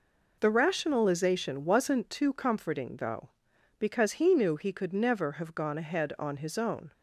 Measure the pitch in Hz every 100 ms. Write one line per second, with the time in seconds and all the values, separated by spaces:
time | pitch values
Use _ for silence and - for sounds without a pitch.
0 | _ _ _ _ 214 226 311 381 320 254
1 | 208 175 185 185 - 135 151 220 - 262
2 | - - 285 - 254 214 - 143 120 131
3 | 113 113 - _ _ _ _ _ 214 -
4 | 208 - 339 349 190 156 202 185 185 196
5 | 247 220 151 143 160 165 151 151 156 170
6 | 147 - 147 139 156 220 226 147 165 _